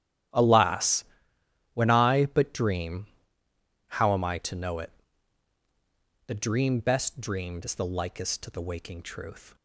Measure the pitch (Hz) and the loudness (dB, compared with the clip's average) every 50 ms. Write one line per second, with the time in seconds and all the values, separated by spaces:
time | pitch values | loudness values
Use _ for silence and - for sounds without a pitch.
0 | _ _ _ _ _ _ - 120 120 117 113 110 98 87 82 - - - - - | _ _ _ _ _ _ 2 4 6 8 8 8 6 4 0 -2 0 0 0 -2
1 | - _ _ _ _ _ _ _ _ _ _ _ _ _ _ 120 117 113 117 117 | -4 _ _ _ _ _ _ _ _ _ _ _ _ _ _ 0 2 4 6 6
2 | 120 120 131 139 143 139 - 147 143 - - - 120 104 92 90 85 82 85 92 | 4 4 4 2 2 2 2 0 0 0 -2 -2 0 0 0 -2 -4 -6 -8 -10
3 | 104 - _ _ _ _ _ _ _ _ _ _ _ _ _ _ _ _ - - | -10 -14 _ _ _ _ _ _ _ _ _ _ _ _ _ _ _ _ -2 2
4 | 113 104 101 95 90 87 87 85 - - - 90 90 90 85 82 80 - _ _ | 2 2 2 2 0 -4 -4 -6 -8 -8 -8 -6 -6 -6 -6 -6 -8 -12 _ _
5 | _ _ _ _ _ _ _ _ _ _ _ _ _ _ _ _ _ _ _ _ | _ _ _ _ _ _ _ _ _ _ _ _ _ _ _ _ _ _ _ _
6 | _ _ _ _ _ - 113 104 - 113 107 123 135 135 127 120 - 127 127 135 | _ _ _ _ _ -8 -8 -4 -2 -2 0 0 2 0 0 0 0 0 0 0
7 | - - - 139 113 - 101 95 90 90 87 87 85 - - - 98 90 92 90 | -2 -6 -8 -8 -8 -6 -6 -6 -6 -8 -8 -8 -6 -6 -4 -4 -4 -2 -2 -2
8 | 87 90 - - - - - - - - - 90 85 87 87 85 - - 90 85 | -4 -4 -6 -8 -6 -6 -6 -6 -8 -10 -10 -8 -6 -6 -8 -8 -10 -12 -14 -14
9 | - - - - - 82 - - - - - _ | -14 -14 -12 -12 -12 -12 -14 -16 -20 -20 -20 _